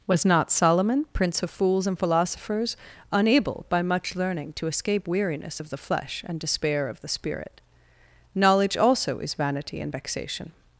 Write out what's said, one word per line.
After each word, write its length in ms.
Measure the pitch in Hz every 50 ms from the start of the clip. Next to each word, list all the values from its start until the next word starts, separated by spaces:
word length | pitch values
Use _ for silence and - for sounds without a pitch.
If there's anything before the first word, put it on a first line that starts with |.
| _
Was 180 | - 220 170 -
not 260 | 190 175 160 - -
Solomon, 540 | - - 180 165 170 180 196 214 247 285 311 _ _
prince 300 | - 190 175 160 - -
of 80 | 165
fools 340 | - - 196 185 190 190 185
and 120 | 196 185
philosophers, 760 | - 190 170 165 165 175 180 - - - - 214 214 233 226 - - - - - - - -
unable 540 | - 202 208 220 240 285 202 - - - - -
by 120 | 180 175
much 340 | 175 180 180 185 - - -
learning 380 | 180 185 185 180 160 143 156 151
to 140 | - 165
escape 420 | 160 156 - - - 208 208 -
weariness 540 | 170 175 196 208 180 147 143 - 156 - -
of 100 | 156 151
the 80 | -
flesh 460 | - - - 170 151 147 - - - -
and 120 | - 170 156
despair 480 | 160 151 - - - 151 147 147 143
of 140 | 123 110 -
the 60 | -
spirit? 540 | 151 - - - 156 - - - - _ - _ _ _ _ _ _ _ _ _ _ _ _ _ _ _
Knowledge 420 | 190 196 190 190 196 196 196 -
also 420 | - - 240 262 - - - 131 -
is 140 | - 151 -
vanity 480 | - 147 143 143 139 147 - - 151
and 120 | 143 147
vexation. 600 | 139 131 - - - - - - - - - 165 - _ _ _ _